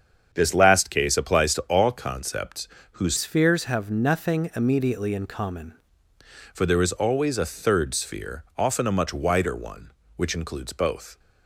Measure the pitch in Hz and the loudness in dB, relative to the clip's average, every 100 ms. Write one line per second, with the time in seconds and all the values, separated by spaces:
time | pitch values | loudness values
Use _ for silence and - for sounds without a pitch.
0 | _ _ _ - 85 87 95 95 - - | _ _ _ 0 2 8 8 8 2 -2
1 | 71 - 73 85 78 - - 90 117 123 | 0 -2 2 2 2 -2 2 4 4 0
2 | 67 65 67 50 50 - - - - - | -8 -8 -8 -8 -10 -12 -16 -18 -20 -4
3 | 90 - - 160 160 170 - 120 101 107 | -2 -2 -2 2 2 2 -2 -4 -2 0
4 | 127 160 - 160 160 - 120 139 127 104 | 2 0 0 -2 -2 -2 0 2 0 -2
5 | 104 101 98 - 98 87 80 - _ _ | -4 -4 -6 -6 -8 -8 -14 -18 _ _
6 | _ _ - - - - 90 147 131 - | _ _ -20 -20 -20 -2 2 4 2 0
7 | 107 135 147 117 80 - - 98 71 - | 0 2 0 0 -4 -2 2 2 0 -4
8 | - 52 50 67 - - 117 127 117 95 | -6 -10 -12 -14 -14 -2 -2 0 0 0
9 | 82 73 85 90 85 60 58 50 60 _ | 0 -2 0 2 0 -4 -10 -14 -20 _
10 | _ - 76 85 80 71 64 - 85 - | _ -4 -4 -4 -6 -8 -10 -2 -2 -2
11 | - - _ _ | -14 -20 _ _